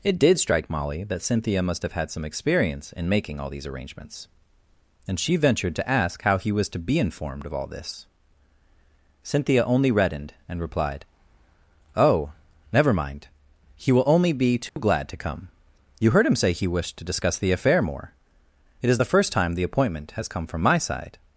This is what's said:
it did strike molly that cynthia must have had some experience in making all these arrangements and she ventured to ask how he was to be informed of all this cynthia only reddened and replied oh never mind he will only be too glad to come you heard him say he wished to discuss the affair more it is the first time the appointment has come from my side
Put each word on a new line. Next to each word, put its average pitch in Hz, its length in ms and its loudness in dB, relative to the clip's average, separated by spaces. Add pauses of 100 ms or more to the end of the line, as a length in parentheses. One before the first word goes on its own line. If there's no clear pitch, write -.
it 95 140 0
did 165 220 6
strike 82 300 0
molly 76 360 -4
that 95 160 -4
cynthia 110 400 0
must 87 220 -2
have 85 80 -4
had 80 180 -4
some 78 160 -8
experience 82 720 -2
in 85 120 -4
making 85 300 0
all 69 120 -6
these 69 160 -10
arrangements - 600 -14 (800)
and 95 120 -4
she 175 160 0
ventured 120 400 2
to - 120 -2
ask 117 360 -2
how 98 160 4
he 107 120 -4
was 104 180 0
to - 100 -8
be 90 180 -2
informed 73 480 -4
of 78 80 -10
all 69 140 -4
this - 400 -14 (1160)
cynthia 139 400 2
only 127 300 2
reddened 87 400 0 (160)
and 87 140 -6
replied 73 420 -4 (960)
oh 95 340 2 (400)
never 139 220 4
mind 71 340 -4 (480)
he - 160 0
will 123 140 4
only 175 260 4
be 123 260 2
too - 220 -10
glad 87 300 0
to - 80 -12
come 82 320 -8 (500)
you 110 120 6
heard 202 140 6
him 262 100 2
say 92 180 2
he 95 140 -2
wished 87 280 -2
to - 80 -14
discuss 87 320 -2
the 92 160 0
affair 143 300 2
more 73 320 -6 (680)
it - 80 0
is 123 120 4
the 123 140 2
first 196 200 4
time 87 240 0
the 90 100 0
appointment 82 460 -2
has - 160 -8
come 82 180 -4
from 82 160 -4
my 147 160 4
side - 400 -6 (180)